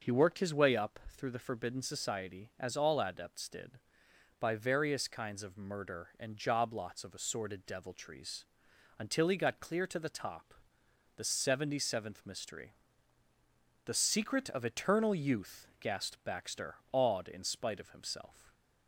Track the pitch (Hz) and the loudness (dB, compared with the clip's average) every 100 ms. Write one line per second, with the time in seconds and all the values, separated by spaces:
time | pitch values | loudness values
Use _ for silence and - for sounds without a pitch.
0 | - 123 170 - 185 147 143 113 107 - | 4 6 6 6 0 6 6 6 2 -4
1 | - - 135 120 - 117 120 127 127 147 | -16 -8 -6 -6 -6 -2 -2 -2 -4 -4
2 | - 101 92 92 107 _ 127 143 151 147 | -2 -2 -4 -10 -16 _ -4 2 4 4
3 | 98 90 87 - - 87 - - _ _ | 0 -4 -10 -10 -10 -10 -12 -18 _ _
4 | _ - _ _ 117 110 117 135 151 135 | _ -20 _ _ 0 2 2 4 2 0
5 | - - 110 101 101 98 98 101 95 87 | -2 -4 -8 -6 -10 -10 -8 -6 -6 -8
6 | 87 - 113 107 131 117 117 110 87 - | -12 -12 -12 -4 2 4 4 0 -6 -8
7 | 98 90 - 120 107 101 - 95 92 87 | -12 -6 -4 -2 -4 -6 -8 -8 -8 -12
8 | - 69 78 - - _ _ - - - | -14 -12 -10 -10 -12 _ _ -20 -20 -12
9 | 110 - 165 190 151 - - 170 185 175 | -2 2 2 4 2 0 -4 -2 -2 -2
10 | 156 - 104 80 _ - _ _ _ _ | -4 -6 -6 -8 _ -20 _ _ _ _
11 | _ - - - - 131 147 147 - 117 | _ -6 -2 0 2 2 2 0 0 -2
12 | 107 98 101 92 - 78 62 _ _ _ | -4 -10 -12 -10 -10 -12 -16 _ _ _
13 | _ _ _ _ _ _ _ _ - - | _ _ _ _ _ _ _ _ -2 2
14 | - 208 214 269 262 131 117 - - 214 | 4 2 2 0 0 -2 -2 0 4 4
15 | 220 190 139 117 90 - - _ 117 98 | 6 2 2 2 0 -14 -20 _ -2 -2
16 | - - - 90 - - 78 - _ 131 | -4 -8 -6 -6 -6 -8 -8 -10 _ 4
17 | 127 95 87 92 - - 117 98 - - | 4 4 -4 -8 -6 -2 -2 -4 -8 -12
18 | - - - - - _ _ _ | -10 -8 -12 -20 -20 _ _ _